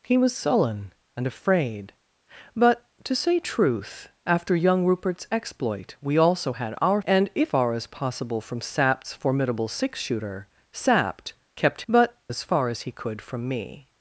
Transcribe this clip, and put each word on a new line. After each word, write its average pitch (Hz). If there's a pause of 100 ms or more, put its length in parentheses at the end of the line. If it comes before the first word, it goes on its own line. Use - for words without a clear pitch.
He 247
was 254
sullen, 113 (220)
and 127
afraid; 123 (600)
but, 240 (140)
to -
say 349
truth, 127 (160)
after 175
young 185
Rupert's 180
exploit, 117
we 143
also 165
had 113
our 196
and, 190
if -
far 123
as 117
possible 123
from 117
Sapt's -
formidable 123
six -
shooter, 104 (240)
Sapt 151 (240)
kept -
but 233
as -
far 139
as 117
he 123
could 110
from 120
me. 127 (120)